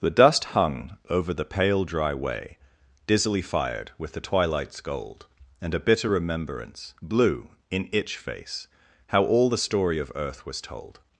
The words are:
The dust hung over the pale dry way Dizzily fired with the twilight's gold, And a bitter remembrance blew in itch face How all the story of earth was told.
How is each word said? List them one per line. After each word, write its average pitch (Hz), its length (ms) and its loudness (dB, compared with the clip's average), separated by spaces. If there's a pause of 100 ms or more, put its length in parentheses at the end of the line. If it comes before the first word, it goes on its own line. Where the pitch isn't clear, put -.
The 85 80 0
dust 123 360 8
hung 73 520 -2 (140)
over 90 200 0
the 76 140 -4
pale 98 400 0
dry 78 300 -2
way 65 420 -6 (480)
Dizzily 104 380 2
fired 62 560 -4
with 78 140 -8
the 80 80 -8
twilight's 80 600 0
gold, 60 480 -10 (340)
And 85 140 -4
a 85 60 -2
bitter 113 320 2
remembrance 82 920 -4
blew 85 460 2 (220)
in 95 240 -4
itch - 240 -2
face - 500 -12 (400)
How 98 160 4
all 123 240 4
the 117 100 0
story 90 400 0
of 71 160 -6
earth 69 320 -8
was - 140 -10
told. - 400 -14 (200)